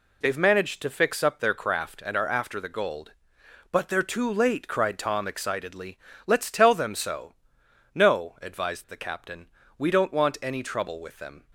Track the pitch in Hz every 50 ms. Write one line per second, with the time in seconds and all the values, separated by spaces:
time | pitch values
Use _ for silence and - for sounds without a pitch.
0 | _ _ _ _ - 135 135 151 175 196 208 202 185 - - - - 135 - -
1 | 165 151 - - 160 147 - _ - 110 101 - - 104 95 82 80 - - -
2 | - 101 104 101 107 - 120 123 117 - - 104 92 90 85 110 104 87 76 76
3 | 78 - _ _ _ _ _ _ _ - - - _ _ - 185 180 - 185 190
4 | 185 - - 226 247 240 208 202 233 254 226 151 - - - 127 113 107 101 -
5 | - 110 107 104 101 95 95 - - 101 98 98 90 92 90 92 92 95 92 _
6 | _ - - - - - - 240 - - - - 220 233 233 175 135 110 101 -
7 | - 98 80 67 64 85 _ _ _ _ _ _ _ _ _ _ _ _ _ 165
8 | 202 202 127 92 85 85 - - - 92 - - 92 87 87 - - _ 92 _
9 | - 87 87 - - - 87 85 87 _ _ _ _ _ _ - 135 170 175 190
10 | 190 - - 151 147 147 143 - - 131 131 131 123 - - 120 101 - 82 82
11 | 82 80 - - 78 71 71 - _ _